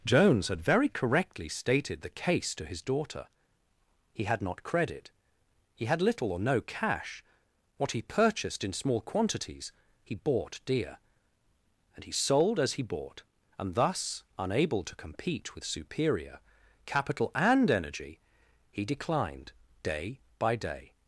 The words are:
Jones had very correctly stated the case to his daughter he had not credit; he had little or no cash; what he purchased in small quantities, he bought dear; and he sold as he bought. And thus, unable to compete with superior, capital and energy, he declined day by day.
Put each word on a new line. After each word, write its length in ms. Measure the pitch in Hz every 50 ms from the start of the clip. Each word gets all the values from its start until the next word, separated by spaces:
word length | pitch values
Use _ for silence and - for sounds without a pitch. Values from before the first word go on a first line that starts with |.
| -
Jones 420 | - 110 139 196 208 139 101 -
had 140 | - 95 82
very 280 | 82 - 160 226 294 -
correctly 580 | _ - - 117 123 170 190 _ _ - 85
stated 540 | 78 - - - 117 127 139 143 - 90 76
the 80 | - 78
case 460 | _ - - 180 175 120 - - -
to 100 | - -
his 160 | 78 87 82
daughter 440 | - - 131 143 151 - - - 62 _ _ _ _ _ _ _ _ _ _ _ _ _ _ _ _ _ _
he 120 | - 104
had 160 | 98 117 104
not 200 | 101 90 90 -
credit; 480 | _ - - 170 165 - 71 67 _ - _ _ _ _ _ _ _ _ _ _ _ _ _
he 120 | - 117
had 160 | 110 160 165
little 320 | 180 226 233 - 131 104 87
or 60 | 87
no 200 | 101 131 139 110
cash; 640 | - - - - 220 208 120 - - - - - _ _ _ _ _ _ _ _ _ _ _
what 140 | _ 143 -
he 100 | - 117
purchased 640 | - - - - 226 220 208 - - 92 - - 113
in 100 | 98 92
small 260 | - - 139 120 110
quantities, 720 | - - - 196 226 202 - 104 - - 71 69 - - _ _ _ _ _ _ _
he 120 | - 110
bought 440 | 90 _ 156 135 107 78 - - - _
dear; 320 | - 131 127 92 69 - - _ _ _ _ _ _ _ _ _ _ _ _ _ _ _ _ _ _ _
and 80 | - -
he 80 | -
sold 480 | - - - - 139 143 165 208 233 170
as 140 | 139 120 -
he 100 | - 127
bought. 400 | 101 - 76 69 67 - - - _ _ _ _ _ _
And 160 | - 98 95 85
thus, 500 | 120 131 170 180 - - - - - _ _ _
unable 460 | - 92 92 98 127 170 160 127 98 82
to 160 | - - -
compete 560 | - 82 80 - - 180 160 - - - -
with 80 | - -
superior, 760 | - - - 85 _ - - 151 160 123 85 69 67 - - _ _ _ _ _ _ _ _ _
capital 460 | - - 139 135 - 143 - 117 - -
and 380 | 131 170 220 262 269 254 170
energy, 500 | 120 95 80 73 71 - 73 71 80 _ _ _ _ _ _ _ _ _ _ _
he 120 | _ 101 104
declined 680 | 101 147 - - - 165 147 113 80 69 65 - - - - - _ - - -
day 380 | - 78 76 82 104 135 - _ _ _ _
by 160 | 113 113 120
day. 380 | 110 - 82 73 67 - - _ _ _